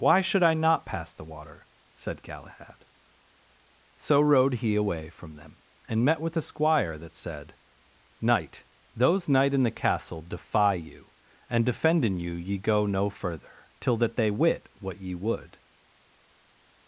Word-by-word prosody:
Why 190 - +6
should 190 0 +1
I 165 -2 +5
not 160 0 +2
pass 85 -3 -6
the - - -13
water? 80 -1 -15 0.3
said - - -8
Galahad. - - -14 1.1
So 145 -2 +3
rode 140 -3 +5
he 110 -3 0
away 85 -7 -2
from 80 -2 -14
them 75 +1 -19 0.3
and 110 +1 0
met 155 +4 +3
with 165 +1 -4
a 165 - +1
squire 150 - +1
that 85 +2 -14
said: 75 -2 -6 0.7
Knight, - - 0 0.3
those 170 - +2
knight 140 0 +4
in 135 - +3
the 120 - +3
castle 80 -5 -2
defy 100 +4 +1
you, 85 -3 -10 0.3
and 115 0 +1
defenden 125 - +2
you 85 0 -5
ye 90 +4 -4
go 105 +1 +1
no 100 0 0
further 85 -5 -9
till 125 - +1
that 115 0 0
they 110 -3 +2
wit 105 - +1
what 95 0 -8
ye 95 -2 -7
would. 100 +6 -5
105 Hz, 155 wpm, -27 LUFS, 85-140 Hz, 1.1 s, Why